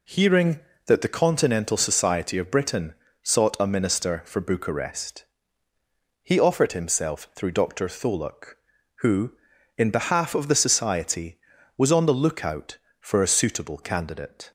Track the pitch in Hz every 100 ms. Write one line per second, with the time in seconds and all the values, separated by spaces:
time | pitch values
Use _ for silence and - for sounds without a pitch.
0 | _ - 196 180 170 156 _ _ - -
1 | - - 165 156 147 110 104 107 - -
2 | 95 87 85 92 90 139 139 104 80 -
3 | _ _ - - 107 - 98 98 92 -
4 | 92 82 - 101 90 92 - 73 64 -
5 | - - _ _ _ _ _ _ _ _
6 | _ _ - 180 160 - 117 90 85 -
7 | 80 76 - - 95 87 90 - 90 -
8 | 127 92 76 _ - - _ _ _ _
9 | 120 98 120 _ _ _ _ - 110 113
10 | - 175 165 202 143 143 - - 110 90
11 | 82 - 85 - _ _ _ - 135 165
12 | 160 127 156 - 82 76 - - _ _
13 | - 104 95 - 117 - - 73 - 92
14 | 82 78 71 _ -